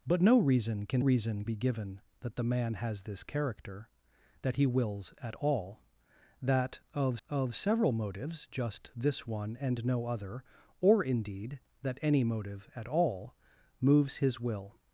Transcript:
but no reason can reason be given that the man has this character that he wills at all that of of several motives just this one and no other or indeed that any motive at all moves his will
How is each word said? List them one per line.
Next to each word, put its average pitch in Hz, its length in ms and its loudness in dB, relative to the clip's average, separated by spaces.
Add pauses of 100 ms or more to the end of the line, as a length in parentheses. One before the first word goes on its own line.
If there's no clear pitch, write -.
but 170 160 2
no 233 180 8
reason 113 460 4
can 127 180 2
reason 113 460 2
be 110 140 -2
given 104 440 -4 (200)
that 120 160 -8
the 120 80 -2
man 120 300 0
has 104 280 -4
this 101 220 -8
character 110 680 -6 (520)
that 123 140 -2
he 139 100 4
wills 113 560 -2
at 117 140 -8
all 113 440 -2 (600)
that 131 380 0 (120)
of 131 360 -2
of 135 300 -2
several 220 340 2
motives 113 560 -4
just - 480 -6
this 135 320 -2
one 107 320 -4
and 123 260 -2
no 120 220 0
other 110 380 -6 (360)
or 196 220 6
indeed 117 560 -4 (240)
that 131 180 -4
any 147 220 4
motive 101 500 -4
at 113 140 -10
all 120 480 -2 (460)
moves 143 380 4
his 135 200 0
will 104 380 -6 (160)